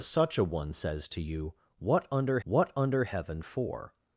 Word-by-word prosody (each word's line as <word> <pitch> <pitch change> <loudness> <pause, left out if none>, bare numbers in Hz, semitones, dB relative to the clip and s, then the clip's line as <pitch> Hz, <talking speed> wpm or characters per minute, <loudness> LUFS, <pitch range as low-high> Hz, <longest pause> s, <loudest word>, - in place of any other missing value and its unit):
such 160 0 +4
a - - +6
one 80 -4 -3
says 75 -1 -2
to 85 - -4
you. 80 0 -6 0.3
"What - - +3
under 135 -1 +2
what 170 - +3
under 135 -1 +3
heaven 80 -9 -5
for? - - -6
90 Hz, 175 wpm, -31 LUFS, -, 0.3 s, a